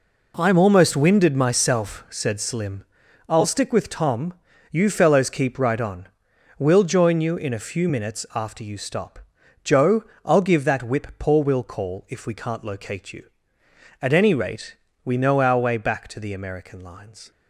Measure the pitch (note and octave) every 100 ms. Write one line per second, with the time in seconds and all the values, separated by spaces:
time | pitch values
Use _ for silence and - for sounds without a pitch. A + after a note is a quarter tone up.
0 | _ _ _ - F3 F3+ G3 G3 D#3+ C#3
1 | D#3 G#3 E3+ C3+ B2+ B2 - A#2+ G2+ -
2 | - - A#2+ G#2 - A#2 G2+ G2 _ _
3 | _ _ - E3 E3 - B3+ A3 - -
4 | D#3 A2+ E3+ - _ _ _ D3+ G#3 -
5 | E3+ C#3 B2+ - C3 B2+ B2+ A2+ A2+ F2+
6 | F2+ _ _ _ _ _ C#3+ F#3 F3 F#3
7 | E3+ E3 D#3+ F3 C#3 A2+ - E3 F3 C3+
8 | G#2 - - A#2 A2 - G#2+ G2+ - G#2
9 | F2+ - - _ _ _ - C#3+ D#3 A3
10 | - _ - E3+ F#3 E3 C3+ C3+ A#2 C#3+
11 | - - - D3+ C#3+ C3 A#2 - F#2+ F#2
12 | _ A#2 - G#2 B2 A2+ A2 G2 - G2+
13 | - - _ _ _ _ _ _ - _
14 | C3 D#3 G#3+ C#3+ F#2+ A2 - - _ _
15 | - B2+ C3+ C#3 B2+ B2 A#2+ A#2 A2+ A2
16 | - - G#2 F#2+ F#2+ F#2 - F#2 F2+ F2+
17 | G#2 G#2 - _